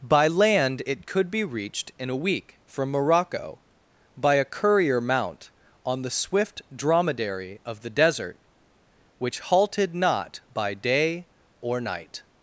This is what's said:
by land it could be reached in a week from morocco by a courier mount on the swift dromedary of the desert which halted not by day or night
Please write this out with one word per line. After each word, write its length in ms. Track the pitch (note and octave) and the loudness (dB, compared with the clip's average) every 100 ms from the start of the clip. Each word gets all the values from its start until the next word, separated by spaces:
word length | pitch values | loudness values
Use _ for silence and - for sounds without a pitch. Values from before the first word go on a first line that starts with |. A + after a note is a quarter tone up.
by 240 | B2+ D3+ D3+ | 4 4 4
land 540 | E3+ G#3+ G3+ C3+ C3 | 4 4 4 2 -2
it 220 | B2+ C#3 - | -6 -6 -4
could 220 | F#3+ F3+ | -2 0
be 140 | A3 | -2
reached 480 | G3 A#2 G2+ - - - | -4 -4 -6 -8 -10 -10
in 100 | B2+ | -6
a 60 | |
week 460 | C3 F3+ C#3 - _ | -4 -2 -4 -6 _
from 260 | _ - C3+ | _ -6 -4
morocco 720 | C#3 C#3+ E3+ F3+ - - - _ _ _ _ _ | 0 2 2 2 -8 -10 -14 _ _ _ _ _
by 200 | - C#3+ | -2 2
a 100 | C#3+ | 4
courier 560 | C3+ - G#3 G3+ E3 B2 | 2 0 2 4 4 2
mount 500 | A#2+ C3 G2 D2+ - _ _ _ | 0 0 -2 -6 -20 _ _ _
on 180 | B2+ C3 | -6 -4
the 80 | B2+ | -4
swift 500 | - - G3 G#3+ - - | -4 0 0 0 -6 -18
dromedary 880 | C3 C#3+ E3 F3 A#2+ G#2+ F#2+ F#2 G2+ | -4 2 2 2 -2 -4 -6 -10 -12
of 160 | - G#2+ | -12 -10
the 80 | A#2+ | -6
desert 500 | A2 D#3+ D3+ F2+ - _ _ _ _ _ _ _ _ | 2 2 2 -8 -10 _ _ _ _ _ _ _ _
which 240 | B2 - | -6 -6
halted 520 | - F#3 G3+ - F#3+ | 2 4 4 0 -2
not 460 | F3 F3+ A2 D#2+ - _ | 0 0 0 -4 -14 _
by 200 | A#2 G#2 | -4 -4
day 540 | G2+ A#2+ C3+ D#3+ E3+ F3 _ _ _ | -2 0 2 2 -4 -14 _ _ _
or 220 | A#2+ B2 | -4 -4
night 420 | A2+ F2 E2 - _ _ | -4 -8 -10 -18 _ _